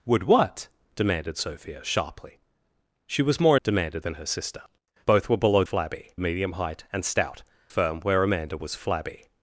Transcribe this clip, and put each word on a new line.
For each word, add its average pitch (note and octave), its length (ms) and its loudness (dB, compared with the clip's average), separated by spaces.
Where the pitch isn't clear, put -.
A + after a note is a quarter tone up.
"Would A#2 200 2
what?" F3 440 2
demanded E2+ 420 -2
Sophia, - 460 -10
sharply. - 560 -6
She - 160 -2
was C#3+ 180 2
more D#3+ 240 6
demanded E2 420 0
than E2 140 -6
her D#2 100 -14
sister. - 360 -8
Both G#2 240 4
were A2+ 80 4
below G2+ 260 6
flabby - 580 -4
medium F2+ 320 -2
height, E2+ 320 -6
and F#2+ 100 -4
stout, - 400 -2
firm D#2+ 340 -2
where F#2+ 220 2
Amanda E2+ 340 -2
was D2+ 200 -10
flabby. - 480 -6